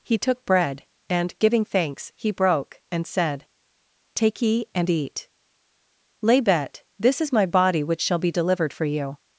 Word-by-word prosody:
He 230 - +1
took 255 +3 -2
bread, 175 -8 +1 0.2
and 175 -1 -1
giving 220 0 +4
thanks, 170 -9 -2
He 215 - -2
broke, 185 -7 0
and 170 -1 -3
said:" 155 -6 -2 0.7
Take 220 0 +1
ye 230 0 +1
and 175 0 0
eat; 155 -5 -2 0.9
lay 235 +5 +5
bet 175 - 0 0.2
this 250 +7 +3
is 310 -3 -1
My 215 -5 +4
body 185 -3 +3
which 165 +2 -2
shall 175 -2 +1
be 175 0 0
delivered 170 -3 0
for 160 - -3
you. 145 -1 -4
180 Hz, 165 wpm, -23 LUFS, 160-220 Hz, 0.9 s, lay